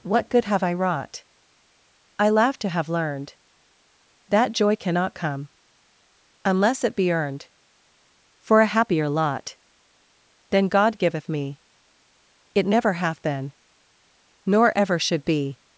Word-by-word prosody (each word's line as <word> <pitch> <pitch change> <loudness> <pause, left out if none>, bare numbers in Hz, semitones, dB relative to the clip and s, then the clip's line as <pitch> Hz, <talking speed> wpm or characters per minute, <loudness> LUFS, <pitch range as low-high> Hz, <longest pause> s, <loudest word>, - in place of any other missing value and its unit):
What 225 +6 0
good 240 -1 +3
have 200 -2 0
I 175 -1 0
wrought? 185 - -4 0.9
I 210 +1 +4
laugh 225 +5 +3
to 200 - -3
have 165 -3 -3
learned 150 -4 -4 0.9
That 225 +4 +3
joy 210 -2 +2
cannot 180 -2 -2
come 145 -3 -6 0.9
Unless 200 +7 +2
it 240 - 0
be 185 -3 +1
earned; 150 -3 -4 0.9
For 220 0 +5
a 220 - +6
happier 200 -9 +1
lot 145 -3 -2 0.9
Than 195 -1 +3
God 210 +3 +3
giveth 165 -5 -2
me 145 -1 -6 0.9
It 200 -2 +3
never 215 0 +2
hath 165 -2 -3
been 140 -2 -4 0.9
Nor 215 +2 +4
ever 195 -4 +2
should 165 -3 0
be. 140 -5 -2
185 Hz, 130 wpm, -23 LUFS, 160-210 Hz, 0.9 s, a